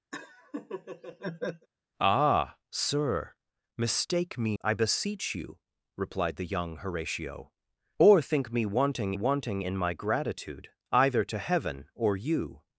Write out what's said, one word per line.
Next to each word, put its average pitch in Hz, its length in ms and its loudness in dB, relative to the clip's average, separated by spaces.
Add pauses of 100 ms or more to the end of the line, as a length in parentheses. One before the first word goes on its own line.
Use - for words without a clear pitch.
(2000)
Ah! 101 560 2 (140)
sir, 139 640 -2 (420)
mistake 175 600 -2
me 110 260 0
I 107 100 2
beseech 185 640 -2
you, - 240 -8 (360)
replied 90 420 -2
the 92 80 -4
young 85 320 -4
Horatio, 82 720 -6 (480)
or 185 220 10
think 135 280 0
me 117 140 0
wanting 110 500 0
wanting 107 500 -2
in 92 160 -2
my 90 160 0
gratitude 104 760 -4 (240)
either 123 320 4
to 107 140 -4
heaven 85 580 -2
or 107 200 2
you. 101 480 -4 (140)